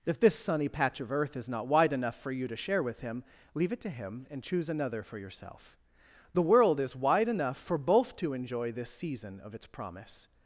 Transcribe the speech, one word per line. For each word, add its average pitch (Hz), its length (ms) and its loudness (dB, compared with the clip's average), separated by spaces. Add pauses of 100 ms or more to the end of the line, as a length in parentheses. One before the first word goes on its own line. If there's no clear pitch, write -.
If - 140 -2
this 214 180 6
sunny 151 300 0
patch 135 320 0
of 123 120 -6
earth 143 260 -2
is 113 100 -8
not 120 200 -4
wide 151 260 6
enough 123 220 -2
for - 160 -6
you 127 160 -2
to 117 80 -6
share 190 260 -2
with 120 200 -4
him, 120 220 -6 (300)
leave 170 180 0
it 240 100 -6
to 214 80 -8
him 120 400 -8
and 135 140 -10
choose 170 260 -2
another 131 340 -2
for - 140 -10
yourself. - 600 -14 (560)
The 180 80 2
world 180 380 6
is 135 160 -2
wide 147 320 4
enough 151 300 -2
for - 200 -2
both 175 400 4
to 151 160 -2
enjoy 120 380 -4
this 117 180 -6
season 107 520 -8
of 104 120 -12
its - 140 -14
promise. 95 600 -12 (180)